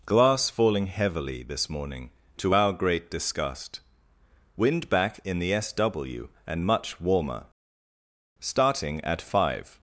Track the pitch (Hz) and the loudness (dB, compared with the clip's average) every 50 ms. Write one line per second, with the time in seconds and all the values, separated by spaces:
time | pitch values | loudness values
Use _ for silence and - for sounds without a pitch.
0 | _ - 101 113 123 135 135 131 - - - - 113 110 104 101 98 92 92 104 | _ 2 4 6 6 6 4 2 0 -4 2 4 4 4 4 2 -2 -4 -2 0
1 | 104 98 82 80 71 67 65 62 60 64 71 - - - 78 73 71 71 67 65 | 0 0 0 -2 -4 -4 -8 -8 -8 -8 -6 -6 -4 -4 -4 -6 -6 -8 -10 -12
2 | 64 60 _ _ _ _ _ - - 95 95 101 104 101 92 82 95 90 87 85 | -14 -16 _ _ _ _ _ -2 0 4 4 4 4 2 2 2 2 2 2 0
3 | - - - 82 - - - - 76 69 65 - - - - - _ _ _ _ | -2 -6 -8 -6 -6 -4 -4 -2 -4 -4 -4 -10 -14 -16 -16 -20 _ _ _ _
4 | _ _ _ _ _ _ _ _ _ _ _ - 110 135 160 170 - - 101 90 | _ _ _ _ _ _ _ _ _ _ _ 0 2 2 2 0 -2 2 2 2
5 | 92 107 - - _ 95 92 87 87 90 101 107 104 - - - 107 110 90 78 | 2 0 -4 -8 _ -4 -2 0 0 2 0 0 -2 -4 -2 0 0 0 0 -4
6 | 69 65 62 58 60 - _ _ _ - 80 85 85 98 113 - - - - - | -6 -6 -8 -8 -10 -12 _ _ _ -6 -4 -2 2 2 0 0 0 -8 -12 -4
7 | 85 90 95 90 76 67 60 55 - - _ _ _ _ _ _ _ _ _ _ | 0 2 2 2 2 -2 -6 -8 -12 -16 _ _ _ _ _ _ _ _ _ _
8 | _ _ _ _ _ _ _ _ - - - 135 131 135 135 - 82 73 73 78 | _ _ _ _ _ _ _ _ -12 -4 2 2 2 2 2 0 -4 -4 -4 -4
9 | - 78 85 - - - - 101 90 71 62 50 50 - - _ _ _ _ | -2 -2 -4 -4 -4 0 0 2 2 2 -2 -4 -10 -14 -20 _ _ _ _